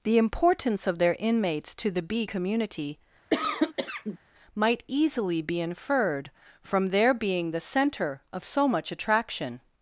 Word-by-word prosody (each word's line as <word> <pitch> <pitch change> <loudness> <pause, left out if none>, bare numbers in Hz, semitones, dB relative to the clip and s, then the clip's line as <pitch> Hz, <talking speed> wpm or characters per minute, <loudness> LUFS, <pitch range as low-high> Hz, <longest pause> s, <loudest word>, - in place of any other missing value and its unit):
The 220 +2 +4
importance 230 - +3
of 185 -2 +1
their 175 0 +4
inmates 205 -9 0
to 215 - -1
the 180 -1 -1
bee 220 +6 -3
community, 190 -7 -3 1.6
might 220 +2 +2
easily 250 - +1
be 170 +2 -3
inferred 170 - -1 0.3
from 190 -1 0
their 215 +7 +6
being 185 -8 -1
the 165 0 -3
center 270 - 0
of 185 -1 -8
so 280 -1 +2
much 160 - 0
attraction. 175 - 0
195 Hz, 135 wpm, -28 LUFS, 170-230 Hz, 1.6 s, their